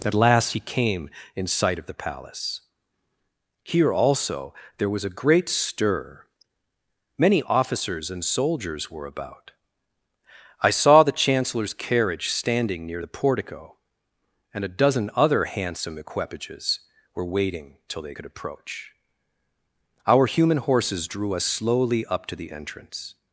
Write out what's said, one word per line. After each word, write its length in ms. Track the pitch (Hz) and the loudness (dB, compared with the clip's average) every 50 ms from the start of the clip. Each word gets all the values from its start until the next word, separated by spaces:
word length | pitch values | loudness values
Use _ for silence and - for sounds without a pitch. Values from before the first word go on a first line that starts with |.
| - | 0
At 100 | 104 101 | 2 4
last 400 | 104 113 120 120 117 - - - | 6 6 8 6 6 4 0 -4
he 60 | 110 | -6
came 500 | - - - 131 120 110 98 90 76 69 - - - - _ | -8 -4 -2 0 0 0 0 -2 -6 -10 -14 -20 -20 -12 _
in 120 | 98 92 | -6 -4
sight 320 | 87 - - 107 92 90 82 | -4 -2 0 0 0 0 -2
of 60 | 73 | -6
the 80 | - 80 | -12 -12
palace. 680 | - - 80 71 65 67 - - - - - - - _ _ _ _ _ _ _ _ _ _ _ _ _ _ _ _ _ _ _ _ _ | -6 -6 -6 -6 -8 -12 -14 -14 -10 -10 -10 -10 -10 _ _ _ _ _ _ _ _ _ _ _ _ _ _ _ _ _ _ _ _ _
Here 300 | - - 170 160 127 92 | 0 2 4 4 4 4
also 600 | 87 113 135 143 - - - 80 69 69 69 _ - - - _ | 4 4 4 4 2 0 -4 -4 -6 -8 -10 _ -18 -20 -20 _
there 120 | - 104 101 | -2 -2 0
was 160 | 104 101 98 | 0 -2 -4
a 120 | 98 92 | -6 -8
great 320 | - - 143 160 180 175 - | 0 4 6 6 6 4 0
stir. 760 | - - - - - - 107 104 95 76 65 67 69 - - _ _ _ _ _ _ _ _ _ _ _ _ _ _ _ _ _ _ | -4 -4 -4 -6 -2 0 2 2 2 0 -4 -8 -16 -20 -20 _ _ _ _ _ _ _ _ _ _ _ _ _ _ _ _ _ _
Many 260 | - 151 196 208 160 - | 2 4 4 4 4 2
officers 680 | - 107 127 131 - 127 - - - 90 82 78 85 | 2 2 2 2 2 -2 -4 -4 -4 -6 -6 -6 -8
and 160 | 92 90 85 | -8 -6 -4
soldiers 640 | - - 123 131 156 170 135 101 85 78 73 - - | -4 -2 0 0 0 -2 -2 -4 -6 -6 -6 -8 -10
were 160 | 82 78 71 | -10 -10 -10
about. 460 | 71 69 76 69 65 65 - _ - _ _ _ _ _ _ _ _ _ _ _ _ _ _ _ _ - - - - _ _ | -10 -8 -10 -10 -10 -12 -18 _ -20 _ _ _ _ _ _ _ _ _ _ _ _ _ _ _ _ -20 -20 -20 -20 _ _
I 80 | - 104 | 0 0
saw 340 | 107 - - 147 147 156 156 | 2 4 6 8 8 10 8
the 80 | 147 | 6
chancellor's 640 | 135 - - - 135 131 127 - - 117 107 95 - | 2 0 0 2 2 2 0 -2 -2 -4 -4 -4 -6
carriage 560 | - - - 123 120 113 98 85 80 - - | -10 -4 0 2 2 2 2 -2 -4 -4 -4
standing 560 | - - - 123 117 120 120 101 92 82 82 | -4 -2 -2 0 0 0 0 -2 -2 -6 -6
near 180 | 82 85 87 | -8 -6 -6
the 80 | 80 | -8
portico, 720 | - - - - 139 131 107 - - 82 71 76 - - _ _ _ _ _ _ _ _ _ _ _ _ _ _ _ | -10 -6 0 0 0 0 0 -4 -8 -12 -14 -14 -18 -20 _ _ _ _ _ _ _ _ _ _ _ _ _ _ _
and 120 | _ 104 101 | _ -6 -6
a 100 | 95 92 | -6 0
dozen 360 | - 143 143 127 127 104 104 - | 2 2 2 4 0 -4 -2 2
other 300 | - 139 156 151 123 170 | 2 2 4 4 2 0
handsome 540 | - - 101 95 90 85 - - 85 80 78 | 0 -2 -4 -4 -4 -6 -8 -8 -8 -8 -10
equipages 840 | 78 - - 101 82 - - 73 - - 76 - - - - - _ _ _ _ _ _ _ | -12 -8 -6 -6 -6 -6 -8 -12 -12 -14 -14 -10 -6 -6 -6 -6 _ _ _ _ _ _ _
were 100 | 92 92 | -6 -4
waiting 520 | 87 90 98 98 95 85 82 73 67 67 _ _ _ | -2 0 0 0 0 -2 -6 -12 -14 -20 _ _ _
till 140 | - 85 | -10 -10
they 120 | 76 73 | -10 -10
could 140 | 69 - - | -12 -12 -14
approach. 680 | 69 _ - - 76 73 _ _ - - - - - _ _ _ _ _ _ _ _ _ _ _ _ _ _ _ _ _ _ _ _ _ _ _ | -14 _ -10 -10 -10 -10 _ _ -14 -14 -14 -14 -18 _ _ _ _ _ _ _ _ _ _ _ _ _ _ _ _ _ _ _ _ _ _ _
Our 200 | 104 117 131 135 | 4 6 6 6
human 320 | - - - 165 165 160 | 4 4 2 4 4 2
horses 500 | 139 - - 135 120 110 - 104 87 82 | 0 2 2 2 2 2 0 -4 -6 -6
drew 260 | - - 101 104 101 95 | -6 -6 -4 -4 -2 -2
us 120 | 87 - | -2 -2
slowly 580 | - - - 110 113 120 127 127 117 120 113 110 | -2 -4 -2 0 0 2 2 2 0 0 -2 -2
up 200 | - 95 90 - | -2 -4 -6 -4
to 80 | - - | -8 -10
the 160 | 90 87 85 | -10 -10 -10
entrance. 640 | 80 76 73 - - - - _ - - - - - _ _ _ | -10 -12 -12 -12 -14 -16 -18 _ -14 -14 -14 -16 -20 _ _ _